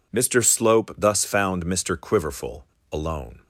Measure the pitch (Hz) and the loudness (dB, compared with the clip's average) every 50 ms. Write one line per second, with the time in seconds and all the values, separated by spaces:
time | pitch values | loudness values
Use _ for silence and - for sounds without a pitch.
0 | _ _ - 113 123 - - 123 110 - - - 113 110 113 113 101 - 82 - | _ _ -2 -2 -2 2 2 2 4 4 2 4 4 4 4 4 4 0 -6 0
1 | 92 104 104 - - - - 101 101 95 95 90 82 85 92 92 - - 90 - | 0 2 2 2 -2 0 0 0 0 0 -2 -2 -2 -2 -4 -4 -2 -4 -6 -6
2 | - - 110 104 78 76 - - - 60 57 - - _ _ _ _ _ - 78 | -2 0 0 0 0 -2 -8 -8 -10 -10 -10 -12 -18 _ _ _ _ _ -8 -6
3 | 78 80 80 76 64 57 62 - _ | -4 -4 -6 -6 -8 -12 -16 -20 _